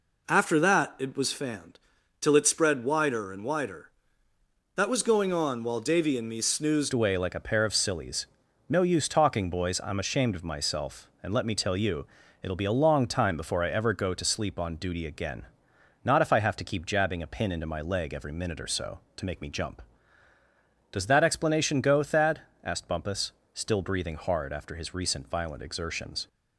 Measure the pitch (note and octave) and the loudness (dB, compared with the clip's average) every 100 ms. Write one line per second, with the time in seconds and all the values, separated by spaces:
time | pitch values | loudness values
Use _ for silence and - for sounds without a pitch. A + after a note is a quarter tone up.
0 | _ _ - F3 G3 D#3 F3+ F#3+ C#3+ - | _ _ 2 2 4 4 6 4 2 -4
1 | C3+ C#3 C3 - C3+ G2+ E2 - _ _ | -6 -2 -4 -2 -6 -8 -14 -20 _ _
2 | _ _ D#3 D3 D3 - D#3+ C#3 A#2 D#3 | _ _ 6 6 6 4 4 4 0 2
3 | D3+ A#2 G2 G2 A2+ D#3 A#2+ D#2+ - _ | 2 0 -4 -8 -4 -4 -4 -8 -18 _
4 | _ _ _ _ _ _ _ - G#3 B3 | _ _ _ _ _ _ _ -2 0 0
5 | A3+ G#3+ G3 F3 D3+ A#2+ A#2 A#2 A#2+ E3+ | 4 4 4 2 0 0 -2 -2 2 2
6 | D#3 B2+ A2+ A2+ A2 - D3+ D3+ C#3 B2 | 4 0 -2 -2 -2 0 0 0 2 2
7 | G#2+ F#2 F2+ E2 - A2 G#2+ - - E2+ | 2 2 0 -4 -2 0 2 0 0 -4
8 | B1+ - - _ _ _ _ E3+ F3+ E3+ | -6 -8 -8 _ _ _ _ 2 4 2
9 | - E3 D3+ A2+ F#2 F2 F2 F#2 - G2 | 2 4 4 2 -2 0 0 -2 -2 -4
10 | F#2+ D3 B2 F2 E2+ D2 - D2+ C#2 - | -2 0 0 0 -6 -4 -4 -4 -6 -10
11 | - _ F2+ A2+ A2 G#2 G2+ F#2 G#2+ D#2 | -20 _ -4 -2 0 -2 0 0 0 -2
12 | - - - _ F#2 F#2 G2 A#2+ D#3 D3+ | -8 -18 -20 _ -6 -2 0 4 4 4
13 | A#2+ - G#2 D#2 - F2+ F2 F#2 A2+ G2 | 2 2 2 0 -2 -2 0 0 0 0
14 | G2 F2+ F#2 - G2+ - E2+ D#2+ F#2 E2+ | -2 -2 -2 -2 -4 -4 -6 -4 -4 -4
15 | D#2+ C#2+ D#2+ A#1+ - _ _ _ _ _ | -6 -6 -6 -6 -14 _ _ _ _ _
16 | A2+ D3 D#3 B2+ G#2 - F2+ F#2+ D#2 G2+ | 2 2 4 4 2 -2 -6 -6 0 0
17 | F#2+ F2 D#2+ - G#2+ E2+ D#2+ D#2 D#2 F#2+ | 0 -2 -6 -2 -2 -2 -4 -6 -2 -2
18 | D2+ D2 D2+ D#2+ F2 D2+ - - G1+ - | -2 -6 -8 -6 -6 -6 -6 -6 -6 -10
19 | _ - F#2 E2+ D2 E2 D#2+ - - _ | _ -8 -6 -6 -8 -6 -6 -8 -20 _
20 | _ _ _ _ _ _ _ _ _ G2+ | _ _ _ _ _ _ _ _ _ -6
21 | G2 C#3 D#3+ - D#3+ D#3 - C#3+ C#3 C#3+ | 4 4 4 2 0 2 2 2 4 2
22 | C#3+ D#3 D#3 D#3+ - _ - F2 - E2+ | 4 2 2 0 -10 _ -8 -8 -4 -4
23 | G2+ G2 - _ _ - - G#2 F2 F#2+ | -2 -4 -6 _ _ -10 -2 0 0 -2
24 | E2+ D#2 - E2+ C#2 D2 - E2 D#2+ F2+ | -2 -6 -2 -2 -2 -8 -8 -10 -6 -4
25 | F2+ - C2+ E2+ E2 D2 - - E2 - | -4 -4 -4 -4 -4 -8 -10 -6 -6 -6
26 | - - - _ _ | -8 -10 -12 _ _